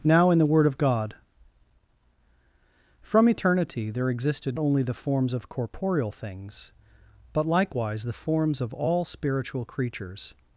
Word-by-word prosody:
Now 165 +3 +7
in 170 - +5
the 155 - +5
Word 155 0 +5
of 140 -3 +1
God 115 -7 +1 1.9
from 225 - +5
eternity 180 - 0
there 125 +3 -1
existed 135 +2 -2
only 140 -3 +2
the 125 -1 -3
forms 135 -2 -1
of 125 -3 -5
corporeal 140 - -3
things, 100 -1 -12 0.6
but 155 0 0
likewise 125 - 0
the 120 0 -5
forms 155 +2 -1
of 125 -3 -4
all 175 +2 0
spiritual 135 -5 -3
creatures. 110 -7 -7
135 Hz, 135 wpm, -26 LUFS, 120-160 Hz, 1.9 s, Now